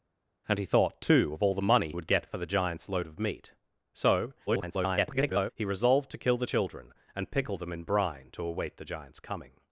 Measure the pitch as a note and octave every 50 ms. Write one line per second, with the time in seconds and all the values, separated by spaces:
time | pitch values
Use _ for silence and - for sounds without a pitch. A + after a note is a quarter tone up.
0 | _ _ _ _ _ _ _ _ _ - G#2 G2+ G2 - - A#2 F#2+ F2 - _
1 | - - D#3 C3+ F#2 D2+ D#2 D#2+ G#2 G2 F#2+ F#2+ G2 G2+ A#2+ A#2 F2 D2+ D2+ F2
2 | D#2+ - G2 F2 - _ - F#2 F2 E2 F#2+ G2 F#2 F2 E2+ D#2+ - - F#2+ F2+
3 | F2 D#2 D#2+ F2+ A2 G#2+ D#2+ - - - _ _ _ _ _ _ _ _ _ -
4 | - B2 G2 F2+ G#2 C3+ - _ _ G2+ G#2+ G2 - F2 - F#2+ F2+ F#2+ F#2 F2+
5 | F#2 - - - B2 A#2+ F#2+ G2+ G2 A2 _ - G#2+ G2 G2 F#2+ A2+ B2 C3 C#3+
6 | C#3 - - A#2 - B2+ B2 A#2+ B2 - - A2+ G2 F2 - C#2 B1 B1 - _
7 | _ _ _ G2 G2 - - C3+ C3 A#2+ G2+ E2 F2 F2 E2+ E2 E2+ F2+ G2+ G#2
8 | G2 E2+ D2 C#2 C2+ - - - E2+ E2+ E2 F2+ F2 D#2 _ - E2 D#2 F2 D#2
9 | D2 C2+ - - - - G#2 F2+ C#2+ C2 C#2 _ _ _